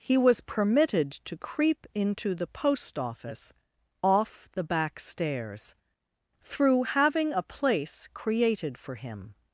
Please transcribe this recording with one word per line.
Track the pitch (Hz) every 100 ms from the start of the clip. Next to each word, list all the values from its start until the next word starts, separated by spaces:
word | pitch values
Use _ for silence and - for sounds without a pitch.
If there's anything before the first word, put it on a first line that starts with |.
He | - 262
was | 247 233
permitted | - - 202 247 311 190 139 -
to | - 165
creep | - - 311 302 -
into | 208 202 202 208
the | 175 175
Post | - 294 285 - 160
Office | 123 117 117 110 - _ _ _ _ _
off | 190 196 220 - -
the | -
back | 160 165 156 -
stairs, | - - 160 135 110 104 - _ _ _ _ _ _ _
through | - - 277 254
having | 247 277 294 320 311
a | 190
place | - - 277 196 220 - -
created | - 226 226 233 220 151 120
for | - 117
him. | 123 104 95 - _